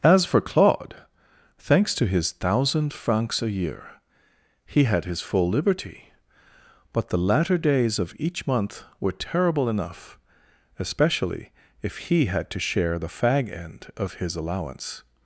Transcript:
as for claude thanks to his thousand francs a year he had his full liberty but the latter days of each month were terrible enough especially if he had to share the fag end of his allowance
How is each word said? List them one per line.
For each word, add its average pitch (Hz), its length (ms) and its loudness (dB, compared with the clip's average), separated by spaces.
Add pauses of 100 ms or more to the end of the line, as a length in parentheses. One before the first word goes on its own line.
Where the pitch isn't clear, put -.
as 180 220 6
for - 160 4
claude - 540 2 (640)
thanks 190 360 2
to 113 120 2
his 92 240 0
thousand 135 600 0
francs 113 520 -2
a 113 80 -2
year 85 500 -6 (640)
he 143 200 4
had 98 200 2
his 87 160 -6
full 90 260 2
liberty 151 640 -2 (800)
but - 180 -2
the 90 100 0
latter 123 400 2
days 135 400 2
of 90 180 -4
each - 300 -4
month 117 360 -2 (160)
were 95 120 0
terrible 156 580 0
enough 92 480 -6 (600)
especially 95 720 -2 (320)
if - 260 -8
he 165 160 4
had 87 240 -2
to - 100 -8
share 85 380 0
the 82 100 -6
fag 123 440 0
end - 440 -12
of 95 200 -6
his 87 200 -4
allowance 82 680 -6 (220)